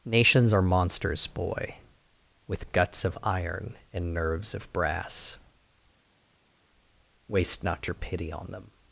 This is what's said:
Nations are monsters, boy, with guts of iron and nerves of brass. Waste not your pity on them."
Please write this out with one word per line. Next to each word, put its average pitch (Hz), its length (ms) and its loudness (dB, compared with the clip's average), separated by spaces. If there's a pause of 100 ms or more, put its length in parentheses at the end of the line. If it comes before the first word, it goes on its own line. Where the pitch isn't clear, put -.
Nations 117 480 4
are 101 100 4
monsters, 90 640 2
boy, - 480 -6 (720)
with - 240 -8
guts - 340 2
of 90 180 -4
iron 90 540 -4 (160)
and 87 200 -4
nerves 82 420 0
of - 180 -12
brass. 85 640 -2 (1900)
Waste - 360 2
not 87 260 -4
your 87 60 -6
pity 85 380 -8
on 87 200 -12
them." 101 200 -16 (200)